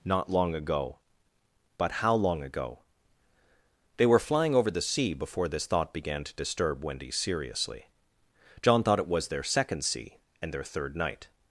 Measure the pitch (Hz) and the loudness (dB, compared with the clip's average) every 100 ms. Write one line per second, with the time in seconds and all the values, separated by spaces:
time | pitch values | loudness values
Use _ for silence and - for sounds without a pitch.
0 | 92 95 - 90 90 80 78 76 64 - | 2 0 2 2 2 0 -2 -2 -2 -10
1 | _ _ _ _ _ _ _ - - - | _ _ _ _ _ _ _ -4 -2 0
2 | 110 113 95 82 69 69 62 62 _ _ | 2 4 2 0 -4 -6 -8 -10 _ _
3 | _ _ _ _ _ _ _ _ _ - | _ _ _ _ _ _ _ _ _ 2
4 | 120 117 - 151 160 131 107 87 - - | 6 6 6 0 4 4 2 -2 -2 -2
5 | 120 69 80 - 85 76 - 87 80 82 | -2 -2 -6 -4 -4 -4 0 0 0 -6
6 | 76 73 73 - 71 - 85 67 76 67 | -6 -6 -8 -8 -8 -2 -2 -2 -6 -8
7 | 65 - - 85 65 - - 57 - _ | -8 -6 -4 -4 -6 -6 -6 -8 -18 _
8 | _ _ _ _ _ - - 117 110 104 | _ _ _ _ _ 2 6 6 6 4
9 | 87 85 - 71 - 139 131 78 - 62 | 4 -2 0 -6 0 -2 0 -4 -4 -6
10 | 57 _ _ _ 85 73 67 - 71 78 | -10 _ _ _ -8 -8 -8 -8 -6 -4
11 | 82 - - _ _ | -6 -6 -20 _ _